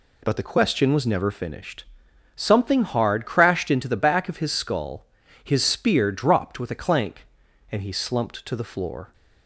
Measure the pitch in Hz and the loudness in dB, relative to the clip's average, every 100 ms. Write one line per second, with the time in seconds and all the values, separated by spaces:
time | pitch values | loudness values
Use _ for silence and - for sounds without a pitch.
0 | _ _ - 107 - - 220 - 135 147 | _ _ -4 -2 -2 0 0 2 2 2
1 | 117 98 101 - 87 73 - - - - | 0 0 -2 -4 -10 -10 -14 -18 -20 -20
2 | _ _ _ - - 233 240 269 208 120 | _ _ _ -10 4 4 4 2 2 2
3 | 110 107 - - 170 175 - 135 120 110 | 2 0 0 4 4 4 0 0 0 0
4 | 151 175 - - 156 - - 92 73 71 | 2 2 -4 -6 -4 -4 -4 -4 -4 -10
5 | _ _ _ - - 135 - - 233 160 | _ _ _ -20 -2 0 0 0 2 4
6 | 101 98 135 180 - - 120 117 - 156 | 2 0 2 2 0 -10 -8 -6 0 0
7 | 104 - - _ _ _ _ 107 98 92 | 0 -8 -20 _ _ _ _ -8 -6 -8
8 | - 123 113 - - 113 117 - 87 65 | -4 -4 -4 -8 -10 -8 -8 -6 -8 -8
9 | 87 _ _ _ | -14 _ _ _